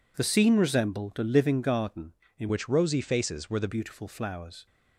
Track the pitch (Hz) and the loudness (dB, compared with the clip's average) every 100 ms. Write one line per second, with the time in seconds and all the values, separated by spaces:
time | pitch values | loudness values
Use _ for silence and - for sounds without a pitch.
0 | _ - 131 - 214 214 165 131 107 98 | _ -4 0 4 6 6 4 2 0 -4
1 | 101 - 113 139 143 135 127 117 107 85 | -8 -4 2 4 4 0 0 -2 -2 -8
2 | 80 _ _ _ 107 104 - 139 175 147 | -14 _ _ _ -4 -4 0 0 2 -2
3 | - 123 - 78 - 107 104 113 - - | 0 -2 -2 -8 -4 -4 -2 -4 -8 -12
4 | 104 - 107 90 85 - - _ _ | -14 -8 -8 -8 -12 -16 -20 _ _